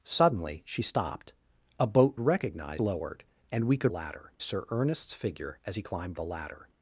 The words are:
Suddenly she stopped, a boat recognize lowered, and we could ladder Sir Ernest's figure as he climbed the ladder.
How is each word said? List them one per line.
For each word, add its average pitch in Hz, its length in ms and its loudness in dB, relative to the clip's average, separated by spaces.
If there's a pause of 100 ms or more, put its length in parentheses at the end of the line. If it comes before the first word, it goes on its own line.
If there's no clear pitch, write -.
Suddenly 87 600 2
she - 160 -4
stopped, - 520 -2 (460)
a 127 80 4
boat 127 320 6
recognize 82 640 -2
lowered, 92 440 -2 (280)
and 113 140 0
we 135 120 4
could 127 160 2
ladder 82 560 -4
Sir - 280 -2
Ernest's 135 440 0
figure 73 520 -6
as 98 100 -4
he 107 60 -4
climbed 87 360 -6
the 82 100 -6
ladder. 82 460 -8 (120)